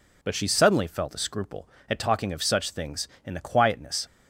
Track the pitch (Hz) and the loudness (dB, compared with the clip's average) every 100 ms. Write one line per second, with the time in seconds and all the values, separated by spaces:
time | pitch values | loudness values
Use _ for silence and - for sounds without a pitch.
0 | _ _ - - 101 - 190 170 87 - | _ _ -6 -4 -2 6 6 6 0 -4
1 | 80 - - 107 98 52 - - - 113 | -6 -6 -6 -6 -6 -10 -14 -20 -6 -2
2 | 120 110 104 80 - 101 - - 78 73 | 0 0 0 -2 0 0 0 -6 -8 -6
3 | - - - 87 - 123 117 60 - - | -10 -10 -10 -10 0 4 4 2 -6 -8
4 | - _ | -8 _